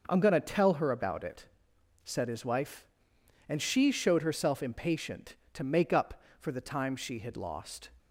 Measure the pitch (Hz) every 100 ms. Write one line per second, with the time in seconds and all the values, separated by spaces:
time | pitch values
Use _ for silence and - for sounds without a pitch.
0 | - 185 202 165 - - 196 147 151 117
1 | 95 82 85 - - _ _ _ _ _
2 | - - 123 117 127 123 143 - _ _
3 | _ _ _ _ - 151 - 262 285 -
4 | 202 165 160 147 160 135 131 - 170 160
5 | - 95 - - _ - 135 165 170 170
6 | - - - _ - 127 - 143 131 131
7 | - 117 120 95 92 76 - - - -
8 | _